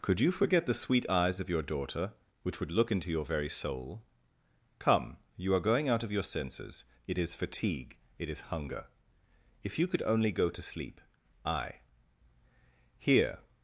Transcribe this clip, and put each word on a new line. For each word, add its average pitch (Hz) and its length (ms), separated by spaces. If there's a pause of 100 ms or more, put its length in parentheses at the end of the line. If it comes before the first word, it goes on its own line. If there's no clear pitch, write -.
Could 92 180
you 131 120
forget 175 340
the 123 80
sweet 123 360
eyes 90 300
of 87 100
your 80 120
daughter, 78 500 (300)
which - 160
would 82 140
look 107 180
into 92 200
your 78 160
very 76 240
soul? 69 520 (760)
Come, 65 400 (180)
you 95 180
are 92 60
going 123 300
out 113 120
of 104 100
your 101 100
senses; 65 640 (200)
it 90 120
is 85 160
fatigue, 78 640 (200)
it 80 120
is - 180
hunger.... 73 380 (760)
If - 160
you 165 80
could - 140
only 110 320
go 87 160
to 85 140
sleep 69 400 (420)
I"" 78 380 (1160)
Here 101 420 (240)